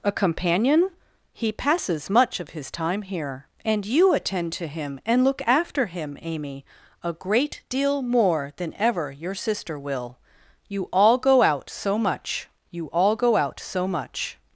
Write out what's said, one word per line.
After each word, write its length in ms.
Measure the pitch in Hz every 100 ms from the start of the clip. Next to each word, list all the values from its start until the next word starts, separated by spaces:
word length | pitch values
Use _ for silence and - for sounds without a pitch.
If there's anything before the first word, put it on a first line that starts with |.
'A 100 | 202
companion? 760 | 202 180 165 175 175 247 311 381 - _ _ _
He 200 | - 226
passes 580 | - 277 339 - 156 -
much 300 | 214 254 -
of 120 | 156
his 200 | 151 135
time 320 | - 165 202
here. 440 | 190 185 143 131 - _
And 220 | 220 214
you 280 | 196 269 381
attend 380 | 254 - 190 170
to 120 | -
him 340 | 160 156 147 139
and 180 | - 247
look 200 | 262 269
after 420 | - 277 339 -
him, 320 | 208 175 151 143
Amy, 420 | 165 160 143 139 _ - _ _
a 100 | 175
great 480 | 160 185 214 285 - _
deal 320 | 262 277 285
more 500 | 247 247 196 160 139
than 180 | - 175 -
ever 320 | 226 196 143
your 240 | 139 170
sister 420 | 196 - 214 - 147
will. 400 | 139 135 123 123 _ _ _ _ _
You 220 | 196 -
all 280 | 180 208 247
go 240 | 269 262
out 260 | 185 143 -
so 300 | - 202 214
much; 500 | 214 135 - - - _ _
you 160 | 170 160
all 280 | 170 196
go 200 | 214 240
out 240 | 208 143 -
so 280 | - 185 190
much. 520 | 175 123 - - - _